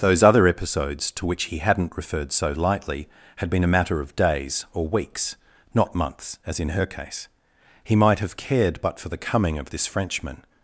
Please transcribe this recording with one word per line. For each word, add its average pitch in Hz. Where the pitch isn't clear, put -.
Those 95
other 107
episodes 71
to -
which 87
he 82
hadn't 92
referred 76
so 76
lightly 78
had 90
been 90
a 87
matter 90
of 69
days 73
or 80
weeks, -
not 113
months, -
as 82
in 78
her 95
case. -
He 110
might 107
have 98
cared 104
but -
for -
the 82
coming 85
of 69
this -
Frenchman. -